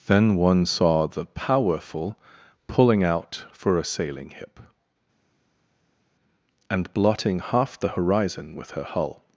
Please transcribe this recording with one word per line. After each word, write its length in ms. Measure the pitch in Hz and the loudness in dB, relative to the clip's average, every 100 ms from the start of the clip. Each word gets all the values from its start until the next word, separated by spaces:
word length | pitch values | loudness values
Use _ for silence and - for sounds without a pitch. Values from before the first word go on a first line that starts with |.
| - | 2
Then 280 | 101 110 | 4 4
one 300 | 92 90 92 | 4 4 4
saw 420 | 87 - 87 80 78 | 2 2 2 4 0
the 180 | - | -4
Powerful 920 | 85 - - 135 107 78 - 78 85 110 _ - _ _ - | -10 -10 -2 0 0 -2 -6 -8 -8 -10 _ -20 _ _ -4
pulling 360 | - 127 104 | 4 4 4
out 420 | 87 85 - - - | 2 0 -4 -16 -16
for 260 | - 101 87 | -6 0 0
a 60 | |
sailing 480 | 78 - 78 69 69 | -2 -6 -6 -8 -14
hip, 280 | - - - - _ _ _ _ _ _ _ _ _ _ _ _ _ _ _ _ _ _ _ _ | -18 -20 -20 -20 _ _ _ _ _ _ _ _ _ _ _ _ _ _ _ _ _ _ _ _
and 240 | 95 87 | -6 -4
blotting 460 | - 104 107 110 90 | 0 2 2 -2 -4
half 400 | - 123 135 - | -2 -2 -2 -4
the 100 | 101 | -6
horizon 640 | - 87 101 95 - 76 | -2 0 2 0 -6 -14
with 180 | 73 - | -16 -12
her 100 | - | -12
hull. 420 | 71 92 73 - _ | -6 -6 -6 -8 _